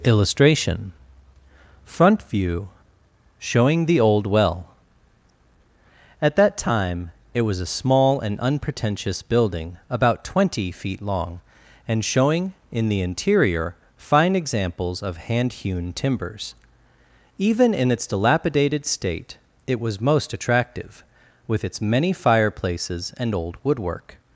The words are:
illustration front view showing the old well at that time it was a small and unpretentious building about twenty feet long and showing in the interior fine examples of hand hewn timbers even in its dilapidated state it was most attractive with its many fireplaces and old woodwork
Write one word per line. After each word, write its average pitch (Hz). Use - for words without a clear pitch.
illustration 104
front 202
view 92
showing 147
the 160
old 104
well 95
at 151
that 202
time 90
it 120
was 104
a 90
small 135
and 104
unpretentious 120
building 87
about 120
twenty 127
feet 95
long 87
and 110
showing 160
in 113
the 101
interior 90
fine 170
examples 92
of 92
hand 117
hewn 90
timbers -
even 226
in 127
its 117
dilapidated 143
state -
it 123
was 107
most 139
attractive -
with 107
its -
many 123
fireplaces 98
and 117
old 85
woodwork 113